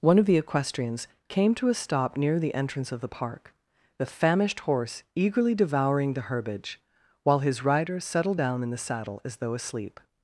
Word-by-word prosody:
One 170 +4 +8
of 215 - +8
the 190 -4 +6
equestrians 135 -6 -2 0.2
came 205 +2 +4
to 250 - 0
a 240 - +3
stop 135 - -1
near 150 +4 +2
the 155 -5 -1
entrance 135 -1 -3
of 125 -2 -6
the - - -5
park, - - -8 0.4
the - - -2
famished 190 +5 +2
horse 125 -6 -2
eagerly 225 +6 +3
devouring 140 -7 +2
the 135 - -4
herbage 115 -5 -6 0.4
while 145 0 +5
his 135 -2 -1
rider 160 +6 +2
settled 180 +3 0
down 125 -6 0
in 120 -1 -3
the 120 - -4
saddle 110 -4 -6
as 125 -5 -9
though 120 -2 -4
asleep. 115 -3 -7
140 Hz, 190 wpm, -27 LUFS, 125-170 Hz, 0.4 s, One